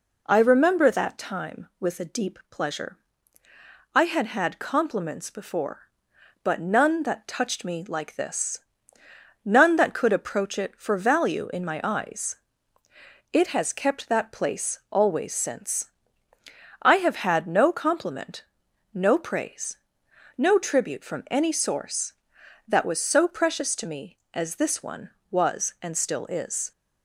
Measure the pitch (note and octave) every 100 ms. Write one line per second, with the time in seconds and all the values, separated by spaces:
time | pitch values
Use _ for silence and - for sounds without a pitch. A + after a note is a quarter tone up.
0 | _ _ - G#3 A3+ B3+ E4 F4+ C#4+ -
1 | - - - F#3 D#3+ - F3+ _ F3+ -
2 | E3+ - F#3 - _ - D3+ - - -
3 | _ _ _ _ _ - - - _ -
4 | E4 E4 A3 G#3+ E3 - - C#4 D#4+ G#3
5 | E3 F3 - - - F3 C#3 - _ _
6 | _ _ - _ F3+ - F3 A3 D4+ E4
7 | C4+ - - - B3+ - F3+ E3+ F3+ D#3+
8 | D3+ - - - - - _ _ _ _
9 | - - - _ G3+ A3+ E4 D#4+ A#3 -
10 | B3 F3+ - G#3 G3 - F#3+ _ - G3+
11 | G#3 D#4 C4+ D#3 - F3+ F3+ D#3 G3+ F#3
12 | - - - - _ _ _ _ _ -
13 | - _ _ D4 F4 A#3 D#3 - C#4 C#4
14 | - A3+ A3 - E3+ - - - _ G3
15 | G#3 D#3 - - - A#2 - - - _
16 | _ _ _ _ - - - - - F#4
17 | F4 G#3+ G3 E3 F3 F3+ D4 - D4+ E4+
18 | F3+ B2+ - - _ _ _ _ _ G3
19 | G3 E4 - F3+ - - - - _ _
20 | _ _ - - D#4+ G4+ - C#4 F#3 C3+
21 | - C#3+ - C4 D#4+ D4+ - D3 - -
22 | - _ _ _ - - - G3 - D#3+
23 | - - F4 - E4 - C#4+ - F3 D3
24 | E3+ _ _ - E3 - D#4 - - -
25 | - _ _ F3+ E3 - - _ E3+ D#3+
26 | - C3+ - E3+ G2+ - - _ _ _